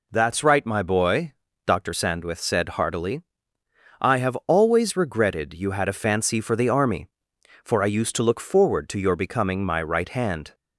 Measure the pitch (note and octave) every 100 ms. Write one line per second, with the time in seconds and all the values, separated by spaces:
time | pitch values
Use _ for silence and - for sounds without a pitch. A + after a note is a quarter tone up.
0 | _ A2+ A2+ - D3+ D3 A2+ G#2+ F2 F#2
1 | F2+ A#2 E3 _ _ _ - F2+ - F2
2 | G2 E2+ E2+ E2 - F#2 D#2+ - E2 E2+
3 | F2+ C#3+ _ _ _ _ _ _ _ _
4 | B2+ C3 B2+ B2 - F3+ A3+ A#3 A3 F#3+
5 | D#3 A2 G#2 E2+ D2+ E2 G2 G2 F#2+ F#2+
6 | A2 G#2+ - A2+ - A2+ B2 C3 C3+ E2
7 | - _ _ _ _ - - A2 G2+ G#2
8 | A2+ - A2+ A#2 - F#3+ F#3+ F2 D2 G#2
9 | F#2+ F2+ F#2+ B2 G2 F#2 F#2+ D#2+ D#2 E2
10 | F2 B2+ A#2 D#2+ D2+ _ _